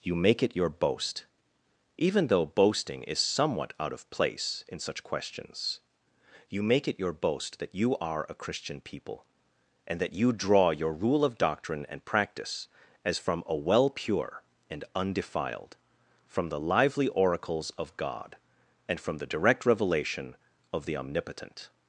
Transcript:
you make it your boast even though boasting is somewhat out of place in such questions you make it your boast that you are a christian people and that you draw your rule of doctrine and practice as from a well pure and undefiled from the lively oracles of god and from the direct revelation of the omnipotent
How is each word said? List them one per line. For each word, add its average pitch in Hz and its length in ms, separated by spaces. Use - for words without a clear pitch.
you 87 120
make 95 260
it 120 140
your 87 140
boast - 560
even 185 300
though 90 180
boasting 87 580
is - 160
somewhat 127 600
out 71 140
of - 160
place - 580
in 87 120
such - 240
questions - 760
you 98 140
make 120 240
it 147 100
your 92 160
boast 76 460
that - 160
you 117 220
are 80 300
a 78 80
christian - 460
people - 440
and 85 140
that 90 140
you 120 180
draw 98 380
your 80 240
rule 123 300
of 123 140
doctrine 76 520
and 71 140
practice - 640
as 87 140
from 85 260
a 80 100
well 104 340
pure - 520
and 73 160
undefiled 85 800
from 85 240
the 73 100
lively 127 500
oracles 87 680
of - 200
god 64 380
and 85 120
from 80 180
the 73 100
direct 98 360
revelation 85 720
of 80 120
the 78 100
omnipotent - 720